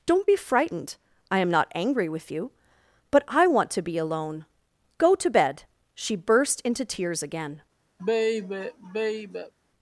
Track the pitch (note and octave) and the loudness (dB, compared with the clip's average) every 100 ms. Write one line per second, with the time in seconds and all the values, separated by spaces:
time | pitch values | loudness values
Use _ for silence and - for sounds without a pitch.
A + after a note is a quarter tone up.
0 | - F4 G4+ G4 - B3 D#4+ E3+ - - | 2 2 4 2 2 0 0 -4 -10 -16
1 | _ _ _ F#3+ F3 E3 - E3+ G#3 B3+ | _ _ _ 0 2 2 0 -2 -2 0
2 | E3+ D#3+ - D3+ G#3+ _ _ _ _ _ | -2 -6 -8 -8 -8 _ _ _ _ _
3 | _ - - C4 F4+ B3 - - F3 E3 | _ 2 2 2 4 4 0 -4 -4 -4
4 | D#3+ D#3+ D#3 D#3 D#3+ _ _ _ _ _ | -4 -4 -6 -10 -14 _ _ _ _ _
5 | E4 F#4+ F4+ G#3 C#3 C#3 _ _ _ - | 4 4 4 2 2 -2 _ _ _ -12
6 | - G#3 E3 A3+ C#4 - A#3+ A#3+ B3 - | -6 -6 2 2 4 -2 -4 -4 -6 -4
7 | F3 D#3+ D3 D#3+ D3+ D3+ _ _ _ _ | -4 -4 -8 -8 -8 -12 _ _ _ _
8 | F3+ A3+ A3 A3+ F#3+ G3 F#3 - F#3 G#3 | -2 0 0 -2 -6 -8 -8 -12 -10 -6
9 | G#3+ A3 G#3 F3+ E3+ _ _ _ | -4 -6 -10 -12 -14 _ _ _